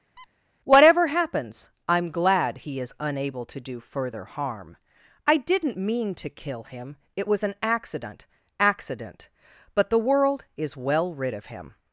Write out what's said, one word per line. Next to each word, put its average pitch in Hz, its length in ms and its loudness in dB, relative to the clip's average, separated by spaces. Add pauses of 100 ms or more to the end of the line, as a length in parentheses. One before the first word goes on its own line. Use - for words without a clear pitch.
(640)
"Whatever 302 420 8
happens, 277 640 -4 (180)
I'm 175 200 2
glad 170 500 2
he 135 200 -8
is 127 180 -4
unable 139 500 -4
to - 120 -12
do 123 220 -10
further 120 420 -6
harm. 101 540 -8 (500)
I 311 100 4
didn't 320 400 -2
mean 214 400 -2
to - 140 -8
kill 123 360 -10
him 127 320 -14 (200)
it 196 100 -4
was 208 200 0
an 196 180 -4
accident 156 640 -6 (320)
accident, 131 720 -2 (480)
but 202 120 4
the 226 120 4
world 277 460 0 (100)
is 147 200 -6
well 156 380 0
rid 131 180 -4
of 104 140 -10
him." 90 300 -14 (160)